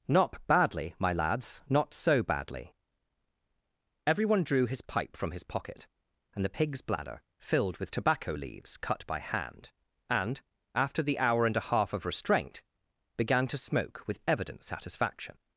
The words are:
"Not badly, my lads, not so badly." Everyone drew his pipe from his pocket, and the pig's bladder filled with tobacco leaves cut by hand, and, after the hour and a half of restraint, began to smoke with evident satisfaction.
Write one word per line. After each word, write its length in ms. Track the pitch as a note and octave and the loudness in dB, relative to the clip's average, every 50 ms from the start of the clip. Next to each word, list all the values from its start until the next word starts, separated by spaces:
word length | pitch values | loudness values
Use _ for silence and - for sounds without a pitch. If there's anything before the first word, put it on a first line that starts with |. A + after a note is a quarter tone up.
| _ | _
"Not 380 | - C3+ F3+ F3+ A#2+ - - - | 4 4 4 4 2 -2 -12 2
badly, 480 | - D3 F3+ F3 - - E2 D2 E2 - | 4 4 6 6 4 2 -4 -6 -6 -4
my 160 | _ F#2+ F2+ F2+ | _ 0 2 2
lads, 480 | E2+ D#2 D#2+ G2+ C3 A#2+ - - - - - | 2 0 0 0 -2 -2 -6 -6 -10 -2 2
not 240 | C3 D3 - - - | 2 2 2 0 -2
so 300 | - - E3+ D3+ B2+ G#2 | 0 4 4 4 4 4
badly." 500 | - D#2+ C#2 C#2 - C2+ B1+ A#1 - _ _ _ _ _ _ _ _ _ _ _ _ _ _ _ _ _ _ _ _ _ _ _ _ _ _ _ | 0 -2 -2 -2 -6 -10 -10 -10 -14 _ _ _ _ _ _ _ _ _ _ _ _ _ _ _ _ _ _ _ _ _ _ _ _ _ _ _
Everyone 360 | D#3 E3 F#3+ A3 G#3 G#3+ G3 E3+ | 0 2 2 4 4 4 2 4
drew 220 | - C#3+ C3 B2+ | 4 4 4 4
his 160 | A2+ C3 - | 2 0 -4
pipe 340 | - - - G2 D2+ - - | -4 -2 -2 -2 -2 -2 -4
from 160 | - G2+ E2 | -4 -4 -4
his 120 | E2 F2+ - | -2 -6 -8
pocket, 440 | - - A2+ - - - - - _ _ _ _ _ _ _ _ _ _ | -4 -6 -6 -6 -6 -14 -14 -18 _ _ _ _ _ _ _ _ _ _
and 100 | G2+ F#2+ | -2 -2
the 120 | G2 - | -2 0
pig's 260 | - D#3 D3+ C#3 C3 | -2 -2 -2 -2 -6
bladder 420 | - - G2+ D2+ D2 C#2+ A1 - _ _ _ _ | -4 -4 -4 -4 -4 -10 -12 -12 _ _ _ _
filled 400 | - - - C#3+ G#2+ F#2+ F2 - | -2 0 2 2 2 0 -2 -4
with 120 | F#2+ - | -8 -4
tobacco 440 | - B2 G#2 D#3+ D#3 - - F#2 | -4 0 2 2 0 2 -2 -6
leaves 460 | D#2 D2+ C#2 B1+ G#1+ G1+ - - - | -4 -4 -6 -10 -10 -10 -8 -8 -8
cut 280 | - - - - - - | -6 -2 -4 -4 -4 -2
by 140 | - D#2 D2+ | -6 -6 -4
hand, 520 | - - - G#2 D2 A#1 - - - - _ _ _ _ _ _ _ - | -4 -4 -4 -4 -4 -6 -12 -18 -20 -20 _ _ _ _ _ _ _ 0
and, 320 | B2 G#2+ F#2+ G#2 C3+ - _ _ _ _ _ _ _ | 0 0 2 0 -4 -6 _ _ _ _ _ _ _
after 300 | A#2+ C3+ C3+ - - D3 | -2 -2 0 0 -2 0
the 160 | C#3+ C#3 - | 0 0 2
hour 260 | B2 A#2+ A#2 A#2 A#2 | 2 4 4 4 4
and 120 | A2+ G#2+ | 2 2
a 120 | A2+ - - | 0 -2 2
half 240 | A#2+ A2+ G2+ - - | 2 2 2 0 -2
of 120 | G2 - | -4 -4
restraint, 580 | F2+ - - - - G#3 E3+ C#2 - - - _ _ _ _ _ _ _ _ _ _ _ | -4 -4 -4 0 2 2 2 2 -4 -12 -16 _ _ _ _ _ _ _ _ _ _ _
began 300 | - A#2 A2 C3 B2+ C3 | -4 0 2 2 2 2
to 100 | B2+ - | 0 -2
smoke 460 | C3+ - - D3 B2 E2+ - _ - - | -4 -2 0 0 0 -2 -2 _ -10 -6
with 140 | - G#2 - _ | -6 -6 -4 _
evident 360 | - D#3+ - - - - - - | -2 -2 -2 -2 -8 -8 -10 -8
satisfaction. 760 | - - - - F2 - - A#2+ G#2 - - - - - _ _ _ _ | -8 -6 -8 -6 -8 -4 -4 -4 -4 -4 -10 -14 -14 -14 _ _ _ _